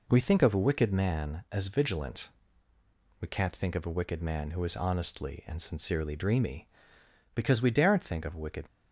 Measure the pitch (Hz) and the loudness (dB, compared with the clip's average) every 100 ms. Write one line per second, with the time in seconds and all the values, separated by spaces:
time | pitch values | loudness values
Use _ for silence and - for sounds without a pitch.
0 | _ 123 - 196 127 98 107 143 110 95 | _ 2 4 4 4 4 2 2 2 2
1 | 95 80 76 80 - 101 95 139 143 82 | 2 0 -4 -8 -6 -4 -2 0 0 -2
2 | 69 - - _ _ _ _ _ _ _ | -4 -8 -12 _ _ _ _ _ _ _
3 | _ _ 85 - 92 - 92 90 85 85 | _ _ -8 -2 -2 -2 -2 -2 -2 -4
4 | 87 82 82 78 76 87 85 - 92 90 | -4 -4 -2 -2 -4 -2 -2 0 0 0
5 | 82 - 69 71 - 80 - 85 - 82 | -2 -4 -8 -10 -8 -4 -4 0 0 0
6 | 78 76 95 120 98 67 _ _ _ _ | -2 -2 0 2 0 -4 _ _ _ _
7 | _ _ _ - 110 120 123 117 170 202 | _ _ _ -4 2 4 4 4 4 4
8 | - 82 78 82 78 80 78 _ _ | 0 -6 -4 -6 -8 -8 -12 _ _